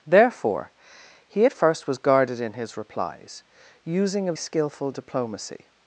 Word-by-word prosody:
Therefore, 230 - +5 0.6
he 210 +4 +3
at 260 - +7
first 160 -1 +2
was 135 -3 -1
guarded 135 -3 +4
in 115 -3 -5
his 115 -3 -9
replies, 110 - -8 0.4
using 195 +3 -1
a 175 - 0
skilful 150 -3 -3
diplomacy. 125 -5 -7
150 Hz, 135 wpm, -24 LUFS, 125-190 Hz, 0.6 s, at